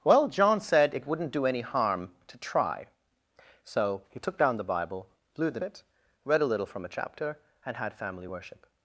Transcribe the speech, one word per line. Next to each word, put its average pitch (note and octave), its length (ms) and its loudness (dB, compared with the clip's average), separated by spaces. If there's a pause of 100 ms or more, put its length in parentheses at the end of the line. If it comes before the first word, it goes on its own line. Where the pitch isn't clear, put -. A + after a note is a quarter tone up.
Well, B3+ 240 8
John G#3 320 2
said D3 340 4
it C3+ 120 -6
wouldn't D#3 260 -4
do C#3+ 140 0
any B2+ 160 0
harm G2+ 480 -2 (180)
to - 100 -20
try. F2+ 500 -2 (760)
So G2+ 460 0
he - 100 -14
took - 180 -4
down C3 200 4
the G#2+ 60 -6
bible, F#2 440 -4 (280)
blew D#3+ 160 -2
the - 100 -8
it, - 220 -10 (420)
read D3+ 160 2
a D3 40 4
little G#2 220 0
from F#2 180 -10
a - 40 -12
chapter, - 500 -8 (260)
and B2 100 -8
had B2 180 -6
family F#2 340 -8
worship. F2+ 400 -12 (200)